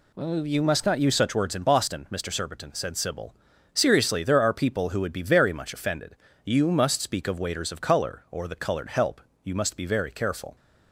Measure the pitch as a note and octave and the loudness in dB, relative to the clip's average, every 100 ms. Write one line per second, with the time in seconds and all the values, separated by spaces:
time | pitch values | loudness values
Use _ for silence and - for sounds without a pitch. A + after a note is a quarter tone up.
0 | _ - D#3+ E3+ D3+ D3 D#3 D3 G#3 D#3+ | _ -10 -4 -4 0 2 4 2 2 2
1 | C#3+ - A#2 A#2 F#2+ F#2+ F2+ C#3 - D#2+ | 2 4 2 2 -2 0 4 4 2 -8
2 | C2+ F#2+ - - E2+ - D2 - F2+ E2 | -8 -8 -6 -6 -6 -10 -14 -10 -8 -6
3 | F#2 D2+ A1 _ _ _ _ - C#4+ F#3 | -6 -8 -14 _ _ _ _ 2 6 6
4 | - F#2+ E2+ D3 A2+ - C3+ - F2+ G2 | 4 0 2 4 4 2 -2 0 -2 -2
5 | F#2 F#2 F2+ F3 A#2 D#2 C2 - - D#2+ | -4 -4 2 4 4 0 -10 -6 -6 -6
6 | G1+ - _ _ - C3 D3+ E3+ C3 - | -10 -20 _ _ 0 2 4 4 2 0
7 | - G2+ G2 F2 F2 E2 E2 E2+ - D#3+ | -4 -4 -2 -4 -4 -4 -6 -6 2 2
8 | C#2+ - _ E2+ E2+ E2 - E2 C2 B2+ | 2 -8 _ -8 -8 -6 -4 -4 -2 0
9 | F#2 - _ _ F#2+ F#2+ G2+ - F2 G#2+ | 0 -2 _ _ -6 -2 -4 -4 -2 -2
10 | D#2+ - A2 - - - _ _ _ | -2 -4 -4 -4 -12 -18 _ _ _